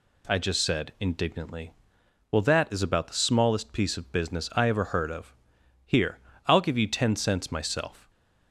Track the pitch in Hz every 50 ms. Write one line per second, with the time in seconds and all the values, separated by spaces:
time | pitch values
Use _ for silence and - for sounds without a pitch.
0 | _ _ _ _ _ - 101 92 87 98 90 - - - 85 76 76 - _ _
1 | 104 92 82 - 87 82 - 87 80 76 87 82 82 85 - _ _ _ _ _
2 | _ _ _ _ _ _ - 107 98 143 156 165 151 - 104 95 98 82 90 85
3 | 82 - - - - - 123 117 117 117 110 104 - - - - 101 90 - -
4 | 82 - - 90 82 78 87 82 - - - 120 120 117 107 104 95 - - 90
5 | 80 78 80 82 - - _ _ _ _ _ _ _ _ _ _ _ _ - 127
6 | 90 - - - - - - - _ - 147 190 180 160 131 120 110 101 - -
7 | 127 113 107 - - 107 98 90 - - 82 80 80 - - - - - - -
8 | - _ _ _ _ _ _ _ _ _